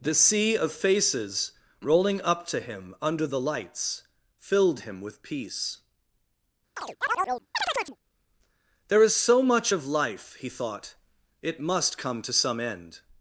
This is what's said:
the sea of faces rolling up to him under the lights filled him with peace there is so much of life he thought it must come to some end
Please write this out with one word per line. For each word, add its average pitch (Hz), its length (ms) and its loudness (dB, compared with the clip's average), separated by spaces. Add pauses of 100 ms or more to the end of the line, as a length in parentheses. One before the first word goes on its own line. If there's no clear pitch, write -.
the 151 120 -2
sea 214 420 4
of 156 140 0
faces 113 800 0 (280)
rolling 185 420 2
up 170 260 0
to 131 120 -2
him 98 440 -10
under 156 240 0
the 135 120 -2
lights 127 600 -6 (380)
filled 190 400 2
him 98 200 -10
with 101 220 -12
peace - 560 -8 (3000)
there 214 160 6
is 214 140 6
so 247 260 6
much 240 320 4
of 156 140 -2
life 139 480 -2
he 127 160 -8
thought 110 460 -8 (440)
it 160 180 -6
must 165 380 -2
come 120 280 -6
to 123 100 -6
some 117 260 0
end 87 400 -8 (200)